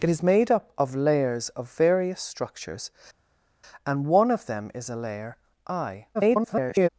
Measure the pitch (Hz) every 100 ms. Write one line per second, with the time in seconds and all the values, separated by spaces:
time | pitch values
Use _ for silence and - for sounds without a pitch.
0 | 165 160 175 202 233 220 - - 135 135
1 | 147 151 131 120 - - 123 - 165 185
2 | 180 185 - - 123 - - 85 - _
3 | - _ _ _ _ _ - - - 143
4 | 143 185 233 226 - 107 104 123 120 117
5 | 117 104 110 - _ _ - 180 127 95
6 | - 214 208 240 233 208 127 151 175